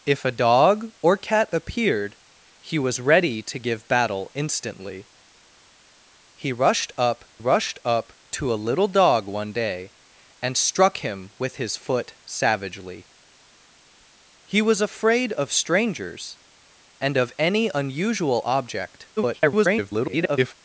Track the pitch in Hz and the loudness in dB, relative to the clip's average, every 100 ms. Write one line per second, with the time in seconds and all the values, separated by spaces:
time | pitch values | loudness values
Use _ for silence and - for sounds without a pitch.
0 | - 139 131 120 120 120 165 214 220 _ | 0 0 -2 0 4 6 6 4 -4 _
1 | 160 196 - 214 220 165 - - 220 110 | 0 2 0 0 2 -2 -4 -2 0 0
2 | 101 - _ _ _ _ - 156 131 123 | -4 -10 _ _ _ _ -6 -2 -2 -2
3 | 123 165 170 110 - 131 117 110 - 120 | 4 4 4 -4 -6 -6 -4 -4 0 2
4 | 117 98 95 139 151 - 113 95 95 95 | 2 -2 -6 -6 -4 -4 -6 -10 -12 -12
5 | - - _ _ _ _ _ _ _ _ | -16 -20 _ _ _ _ _ _ _ _
6 | _ _ _ - 139 120 139 226 - - | _ _ _ -8 -6 2 2 2 -4 0
7 | 120 117 - - 117 185 - - 123 117 | 0 0 -10 -6 2 2 0 -6 0 0
8 | - - _ - 139 110 107 143 202 190 | -2 -20 _ -6 -2 -2 0 0 2 4
9 | 175 120 98 101 104 107 110 90 92 _ | 4 4 0 -6 -4 -2 -2 -4 -10 _
10 | _ - - _ 127 127 - - 190 - | _ -20 -20 _ -4 -2 -2 4 2 2
11 | 127 98 95 _ 127 - 113 - - 127 | -8 -8 -12 _ -6 -4 -6 -6 -2 -2
12 | - - - - 123 107 98 95 92 92 | -4 -14 -14 -2 0 0 -4 -10 -12 -14
13 | - _ _ _ _ _ _ _ _ _ | -18 _ _ _ _ _ _ _ _ _
14 | _ _ _ _ - 202 214 202 208 - | _ _ _ _ -2 0 2 2 0 0
15 | 220 240 247 208 143 - - 175 233 160 | 2 2 0 -2 -2 -2 2 2 2 -4
16 | 90 - - - _ _ _ _ _ _ | -8 -10 -16 -18 _ _ _ _ _ _
17 | 139 135 123 - 160 214 226 143 139 135 | 0 0 0 0 0 0 0 -2 -4 -2
18 | 208 220 156 117 117 135 120 101 90 - | -2 0 0 0 2 -2 -2 -8 -8 -12
19 | - - 123 117 - 202 190 214 101 107 | -8 -2 -2 2 2 4 2 2 -2 -2
20 | 131 147 - 139 123 - | -2 -2 0 0 0 -2